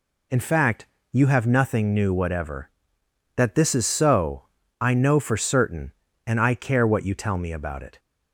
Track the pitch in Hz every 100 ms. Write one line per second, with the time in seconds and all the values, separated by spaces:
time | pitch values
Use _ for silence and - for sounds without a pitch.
0 | _ _ _ 127 - 160 135 107 - _
1 | _ 123 135 135 117 127 127 117 104 104
2 | 98 92 87 87 76 69 - _ _ _
3 | _ _ _ - 123 - 160 131 107 -
4 | 151 113 78 69 _ _ _ _ 120 123
5 | 139 151 - 107 - 135 - 82 69 _
6 | _ _ - 113 117 123 - 131 113 104
7 | 87 98 113 92 87 80 76 67 64 -
8 | _ _ _